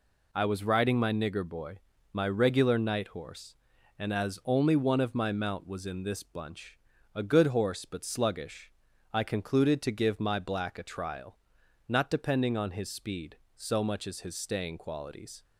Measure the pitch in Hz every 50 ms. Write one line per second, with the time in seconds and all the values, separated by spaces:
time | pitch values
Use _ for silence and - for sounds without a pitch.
0 | _ _ _ _ _ _ _ 95 104 104 104 92 101 107 110 113 120 127 123 120
1 | 117 110 110 107 110 107 92 101 92 82 85 82 78 73 98 - _ _ _ _
2 | _ _ - 101 98 98 98 101 120 127 127 135 131 123 120 117 113 110 107 104
3 | 98 - - 87 82 - - - - - _ _ _ _ _ _ _ _ _ -
4 | 104 101 104 101 101 101 95 - _ 127 127 135 143 156 160 147 127 131 131 135
5 | 131 120 - 117 110 110 104 104 107 104 98 87 - 87 98 95 95 95 90 92
6 | 95 101 101 - - _ _ 87 80 73 95 - - - - _ _ _ _ _
7 | _ _ _ 110 107 101 147 160 165 143 123 120 107 95 92 - - - - 87
8 | - - - 127 120 110 90 78 73 - - - - - _ _ _ _ _ _
9 | _ _ - 110 110 - 117 107 - - - 135 139 143 151 143 - 131 110 104
10 | 113 110 101 - 107 104 104 101 92 - 98 95 90 90 _ - 101 - - -
11 | 87 78 76 67 64 - - _ _ _ _ _ _ _ _ _ _ - 113 127
12 | 139 - - 147 - 147 139 131 127 123 117 110 104 98 90 107 98 - - -
13 | _ 107 98 90 78 76 - _ _ _ _ _ - - 117 107 107 107 104 98
14 | - 101 90 - - 92 80 - - - 110 98 90 85 82 80 - 82 80 76
15 | 71 73 - - 90 - - - _ _ _